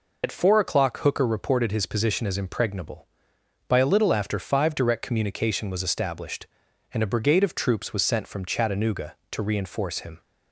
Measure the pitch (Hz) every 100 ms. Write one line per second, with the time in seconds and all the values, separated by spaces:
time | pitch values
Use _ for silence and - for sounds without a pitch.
0 | _ _ - - 180 214 - 143 135 -
1 | 143 - 123 110 - 127 117 107 - 104
2 | 110 - 107 95 95 - 117 98 76 73
3 | _ _ _ _ _ _ _ 127 135 202
4 | 208 110 101 101 - 135 156 147 120 117
5 | - 113 107 - 113 - 104 92 90 -
6 | 95 85 82 - - _ _ _ _ 117
7 | 104 117 120 170 190 - - 110 - 101
8 | - 113 - 101 92 - 110 98 110 95
9 | 76 - _ - 104 104 95 - 92 -
10 | 85 82 _ _ _